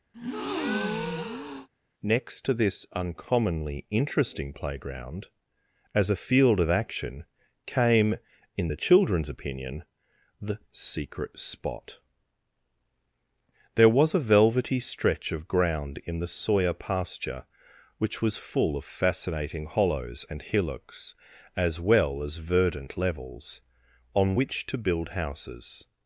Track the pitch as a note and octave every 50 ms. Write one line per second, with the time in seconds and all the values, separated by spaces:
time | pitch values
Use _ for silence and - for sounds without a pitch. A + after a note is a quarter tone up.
0 | _ _ _ A#3 A#3+ A#3+ D4 G#4+ G4+ G#4 G4+ E4 D4+ C4 G#3 G#3 G3+ G3+ G#3+ -
1 | E3+ E3+ E3+ E3 - A3 A#3+ C4 C#4+ C#4+ C#4 C4+ - _ _ _ _ _ _ _
2 | - G2+ A2 B2+ _ - - - - - B2 A2 A2+ G2 - - - _ - F2+
3 | F2+ F2+ E2 - - - B2+ A#2+ A#2 G2 E2 D#2+ D2+ D2+ C#2+ C#2+ - _ G#2 A2
4 | C#3 D3 - D#3+ C3+ - - - C#2+ C#2 C2+ - - D2 C#2 C2+ B1+ C2+ C2 C2
5 | A#1+ B1+ D2+ F#2+ - _ _ _ _ _ _ _ _ _ _ _ _ _ _ G#2
6 | G2 F#2+ G2 - - - B2 C3 C3+ B2 G#2+ F#2 E2+ D#2 E2+ G2+ A2+ - - -
7 | - A#1 A#1 C#2+ - _ _ _ _ _ _ _ _ - - C3 A#2+ A#2+ A#2 A2+
8 | G#2+ G#2+ - - _ _ _ _ _ _ _ - F2+ E2 D2+ - - - F3 G3
9 | G3 A#2+ F#2+ E2 D2 D2 C2+ - - C#2+ C2 C2 C2 B1+ C2+ D#2+ - _ _ _
10 | _ _ _ _ _ _ _ _ G#2+ G#2 G2+ - _ _ - - - - - D#2+
11 | D2 - - - D2+ - - - - - - _ - D2+ A#1 G#1+ _ - - _
12 | _ _ _ _ _ _ _ _ _ _ _ _ _ _ _ _ _ _ _ _
13 | _ _ _ _ _ _ _ _ - _ _ _ _ _ _ - A2+ A2+ A2+ B2+
14 | D#3 D#3+ - F3 C3 G#2+ G#2+ G#2 A2 A2+ A2+ B2+ B2 - C3+ B2 - - - -
15 | - G2+ D#2+ - - - F2 D#2+ D#2 _ - F2+ F2+ E2+ D#2+ D2+ C#2+ C#2+ C#2+ -
16 | _ - E2+ E2 E2+ - - - - - G#2 G2 F2+ F2 E2+ _ - - G2 F#2
17 | F2+ - - - - C2+ C2 B1+ - _ _ _ _ - - - - _ _ _
18 | A2 G#2+ - - A#2 A2 - - - - - C#3 A2 E2 C#2+ C#2+ C#2+ - - -
19 | F#2 F#2 F2 - - F2+ D#2+ D2+ D2+ D2+ - D#2 D#2 D2+ - A2 G2+ F2+ D2+ C#2
20 | B1 A#1 B1 - - - D#2 D2 - - - G#2 F2+ D#2 C2 - _ - - -
21 | - - - _ - - - - - - _ F#2 F2+ E2+ D#2+ E2 E2+ G2 A#2 G#2+
22 | E2 C#2+ C#2 C#2+ D2 D2+ D#2 E2+ D#2+ D#2+ F2+ F2+ F#2 F2 D2+ C#2+ C#2 C2 - F2
23 | F2+ F#2 D#2+ C2+ C2 C2 A#1+ A1+ - - - - _ _ _ _ _ _ _ _
24 | _ _ _ G2 G2 G2 F#2+ G#2+ C3+ - - - - - - B2+ G#2 F#2+ E2+ E2
25 | E2 D#2 - F#2 E2 C#2+ C#2 - - - A#1+ A#1+ - - - - - _ _ _
26 | _